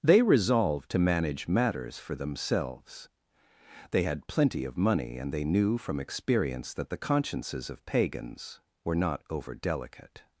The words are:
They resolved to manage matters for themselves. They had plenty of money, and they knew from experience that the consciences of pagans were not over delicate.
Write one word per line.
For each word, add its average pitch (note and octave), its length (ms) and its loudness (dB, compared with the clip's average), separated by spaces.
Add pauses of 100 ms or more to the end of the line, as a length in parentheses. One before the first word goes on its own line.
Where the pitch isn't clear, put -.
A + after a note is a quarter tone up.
They F#3 200 8
resolved A2 680 4
to F#2+ 80 2
manage E2 480 2
matters F2+ 520 0
for - 160 -6
themselves. C#2 920 -4 (840)
They F#2 120 2
had D2+ 240 -4
plenty G2+ 380 2
of C2 120 -6
money, D#2+ 400 0
and C#2 140 -4
they D2+ 120 -2
knew G2+ 340 4
from D2+ 220 -4
experience C#2 760 -2
that - 160 -6
the - 80 -6
consciences C#2+ 720 -4
of C2 160 -12
pagans B1 760 -4 (220)
were E2 120 0
not E2+ 340 0
over C#2 240 -6
delicate. C2 720 -6 (160)